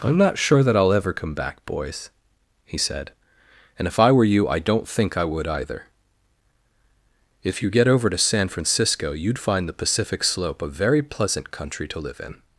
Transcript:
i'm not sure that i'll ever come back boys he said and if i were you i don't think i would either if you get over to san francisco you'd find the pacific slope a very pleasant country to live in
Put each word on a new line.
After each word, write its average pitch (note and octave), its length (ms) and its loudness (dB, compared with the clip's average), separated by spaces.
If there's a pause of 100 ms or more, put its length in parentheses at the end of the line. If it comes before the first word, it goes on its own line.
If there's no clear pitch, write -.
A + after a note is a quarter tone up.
i'm C#3+ 160 2
not F#3+ 200 4
sure C#3 260 4
that B2 120 4
i'll F#2+ 160 4
ever F#2+ 220 0
come D#2+ 200 -6
back C#2 320 -8
boys C#2+ 440 -8 (560)
he - 120 -10
said - 360 -6 (640)
and F2 100 -2
if - 120 -2
i D3 120 8
were B2+ 120 6
you G2+ 240 4
i D2 120 0
don't G#2+ 280 0
think G2+ 280 -2
i F2 80 0
would D#2 240 -2
either C#2+ 400 -6 (1600)
if - 180 -4
you G#2 80 -2
get A#2 180 4
over B2 220 4
to F2 80 -2
san G2 320 0
francisco - 600 -2
you'd F2+ 280 -2
find F#2 280 0
the - 60 -8
pacific - 500 -2
slope E2+ 380 -2
a D#2+ 60 -6
very G2+ 340 2
pleasant G#2+ 500 -4
country D2+ 360 -8
to - 120 -10
live C2+ 200 -10
in - 160 -12 (220)